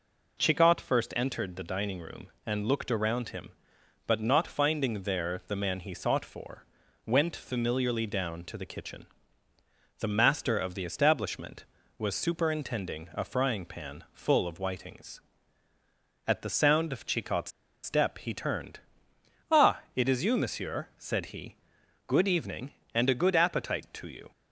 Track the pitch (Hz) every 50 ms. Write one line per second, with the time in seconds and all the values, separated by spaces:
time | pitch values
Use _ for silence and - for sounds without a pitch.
0 | _ _ _ _ _ _ _ _ - - 147 - 170 170 170 - - - 131 120
1 | 110 - - 120 123 135 - - 107 95 87 - 76 - 95 98 104 101 95 90
2 | 82 82 - - - - _ _ _ 113 107 104 104 113 135 139 - - 120 104
3 | 107 110 117 123 117 - - 90 87 90 - _ _ _ _ _ _ _ _ _
4 | _ - 113 110 107 113 135 156 175 - - - 143 151 160 151 139 123 113 101
5 | 92 101 95 90 85 87 90 92 - - 101 98 101 98 92 85 85 95 87 -
6 | - 120 131 143 - - - 90 - - - - - _ _ _ _ _ _ _
7 | _ - 117 139 156 170 - - - - 127 120 117 120 123 131 127 123 117 113
8 | 113 101 101 98 92 85 82 85 85 - - 98 95 - - 101 - - - -
9 | - _ _ _ _ _ _ _ _ _ _ _ _ _ _ _ _ _ _ _
10 | - 107 104 107 117 131 151 - - - 113 101 87 92 90 98 90 85 - -
11 | 143 151 156 131 107 - - - 87 87 - - - _ _ _ _ _ _ _
12 | 107 101 - - - 170 170 - 170 156 156 156 139 - 123 107 95 85 80 78
13 | 82 87 - - 101 - - 127 135 135 117 101 85 - - 87 78 71 71 -
14 | - _ _ - - - 143 120 92 87 82 92 95 95 92 90 - 90 87 -
15 | - - - - _ _ _ _ _ _ _ _ _ _ _ _ _ _ _ _
16 | _ _ _ _ _ - 104 - - 104 - - 151 147 151 160 165 160 135 -
17 | - - - 117 - - 101 87 - - - _ _ _ _ _ - - - 147
18 | 135 - - - - 117 113 - - 151 117 85 69 71 67 - _ _ _ _
19 | _ _ _ _ _ _ _ _ _ _ 320 311 254 143 92 - - _ _ 127
20 | 120 127 131 123 143 208 254 214 131 - - - 98 80 80 127 160 - _ _
21 | - - 117 98 85 - - 80 80 - - _ _ _ _ _ _ _ _ _
22 | _ - 123 156 196 202 180 165 101 101 80 82 117 147 - _ _ _ _ 117
23 | 123 131 127 120 170 190 175 165 170 185 - 135 - - 95 78 - - - -
24 | - 85 65 - 50 - _ _ _ _